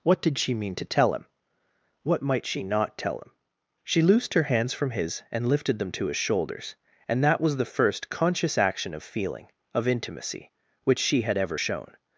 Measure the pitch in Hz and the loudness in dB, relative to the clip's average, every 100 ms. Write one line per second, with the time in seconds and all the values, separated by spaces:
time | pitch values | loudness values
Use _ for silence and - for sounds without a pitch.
0 | 160 180 165 139 - 113 104 92 90 - | 4 4 2 0 -2 -2 -2 -6 0 4
1 | 117 69 - _ _ _ _ _ _ _ | 4 2 -8 _ _ _ _ _ _ _
2 | 143 170 139 131 - 147 95 107 107 - | -2 0 0 -2 -2 -6 -2 0 0 -2
3 | 95 - - _ _ _ _ _ - 170 | -6 -6 -10 _ _ _ _ _ -2 4
4 | 165 226 - 170 147 120 127 - 135 104 | 6 4 4 0 2 0 0 -2 -4 -2
5 | 82 - - 117 120 143 - 107 98 - | -4 -6 -6 -2 0 0 0 -2 -4 -2
6 | 90 73 - 101 78 - - - _ _ | -4 -2 0 0 -2 -6 -12 -18 _ _
7 | - 123 143 160 160 139 123 - 113 - | -4 2 2 2 0 0 -4 2 2 0
8 | - - 170 180 165 - 98 - 95 78 | -10 -2 0 0 -2 2 0 0 -8 -10
9 | - 113 95 62 - _ _ 123 117 123 | -8 -4 -4 -6 -14 _ _ -2 0 -2
10 | - 76 - - - _ _ _ - 127 | -4 -10 -10 -12 -14 _ _ _ 0 2
11 | - 139 113 98 92 78 - 87 - _ | 2 0 0 -2 -2 -2 -4 -6 -8 _
12 | _ | _